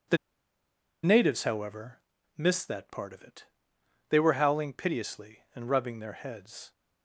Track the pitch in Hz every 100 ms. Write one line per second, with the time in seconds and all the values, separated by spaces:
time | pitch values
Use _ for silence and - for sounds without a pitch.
0 | _ 170 _ _ _ _ _ _ _ _
1 | 170 226 180 120 127 110 104 107 117 -
2 | _ _ _ - 165 175 - 101 - -
3 | 101 95 123 - - _ _ _ _ _
4 | _ 151 160 135 147 151 147 - 175 135
5 | 104 - 104 110 _ 123 120 135 123 113
6 | 107 - 135 110 92 - - _ _ _